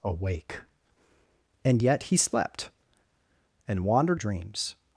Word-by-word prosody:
Awake!" 90 -2 -5 1.0
And 125 -2 +4
yet 130 +4 +3
he 185 - +2
slept, - - +1 1.0
and 95 -3 -3
wandered 150 - +3
dreams. 105 - -5
105 Hz, 95 wpm, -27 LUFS, 95-130 Hz, 1.0 s, And